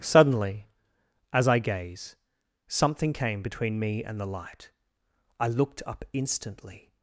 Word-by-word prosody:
Suddenly, 110 -10 +6 0.7
as 125 0 +4
I 120 -2 +7
gaze, 90 -5 -6 0.5
something 150 +1 +2
came 115 -9 -3
between 110 -1 -3
me 110 +1 -3
and 110 -1 -8
the 100 - -5
light. 95 -3 -11 0.7
I 120 - +2
looked 140 +4 -1
up - - -10
instantly. 135 -6 -5
115 Hz, 130 wpm, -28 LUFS, 105-135 Hz, 0.7 s, I